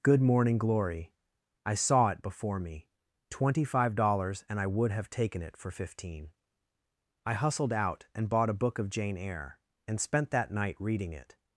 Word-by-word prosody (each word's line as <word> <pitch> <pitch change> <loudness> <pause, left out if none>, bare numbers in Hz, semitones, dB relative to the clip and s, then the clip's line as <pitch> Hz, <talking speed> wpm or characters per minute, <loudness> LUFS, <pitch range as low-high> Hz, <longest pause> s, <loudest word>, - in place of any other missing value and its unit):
Good 140 -1 +7
Morning, 125 -2 +5
Glory! 100 -7 0 0.5
I 110 - -1
saw 120 +5 +6
it 95 -3 -4
before 100 0 -5
me, 80 -2 -10 0.4
twenty 140 +3 +1
five 125 -4 +2
dollars 100 -3 +1
and 105 - -5
I 100 - 0
would 105 +3 +1
have 105 -1 -5
taken 110 -8 -2
it 80 - -13
for - - -9
fifteen. 80 -4 -10 1.0
I - - 0
hustled 150 -3 +1
out 105 -6 -1
and 110 -1 -3
bought 115 0 +4
a 105 -2 -2
book 125 -1 0
of 105 -3 -3
Jane 100 -2 -3
Eyre 90 -7 -8 0.3
and 110 -1 -3
spent 150 -1 +1
that 120 -6 0
night 100 -2 -2
reading 100 -4 -3
it. 70 -4 -17
105 Hz, 180 wpm, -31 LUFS, 95-120 Hz, 1.0 s, Good